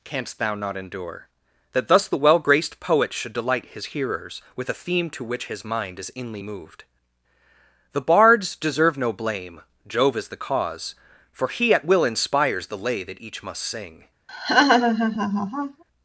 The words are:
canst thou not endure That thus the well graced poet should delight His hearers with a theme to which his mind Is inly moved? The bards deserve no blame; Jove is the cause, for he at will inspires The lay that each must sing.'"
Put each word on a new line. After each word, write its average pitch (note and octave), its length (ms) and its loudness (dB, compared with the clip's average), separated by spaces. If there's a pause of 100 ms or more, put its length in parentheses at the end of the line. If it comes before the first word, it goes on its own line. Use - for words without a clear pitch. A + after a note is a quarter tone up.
canst - 360 -8
thou G#2+ 160 0
not G2+ 220 -4
endure F#2 500 -10 (460)
That B2 140 0
thus F#3 200 6
the E3 100 -2
well D3+ 220 6
graced C#3+ 400 2
poet C#3+ 340 2
should A2+ 200 -8
delight A#2+ 340 -2
His - 200 -12
hearers A#2 540 -6 (140)
with B2+ 140 -6
a A2+ 100 -6
theme F3 320 -2
to - 120 -10
which A#2+ 240 -6
his G#2+ 180 -8
mind G#2 340 -6
Is F#2 160 -10
inly A2+ 280 -8
moved? G2 440 -12 (1080)
The C#3 100 -2
bards G#3 520 6
deserve D3+ 440 0
no A#2+ 120 0
blame; F#2+ 500 -6 (260)
Jove A#2+ 280 2
is G#2+ 120 -4
the G2 100 -12
cause, F2+ 560 -4 (400)
for C3 140 -2
he A#3 260 2
at D#3 120 2
will F3 200 6
inspires A#2+ 600 0
The G#2 100 -8
lay G#2 260 -4
that F#2+ 180 -12
each A2 220 -12
must F#2 200 -10
sing.'" F2 420 -10 (2000)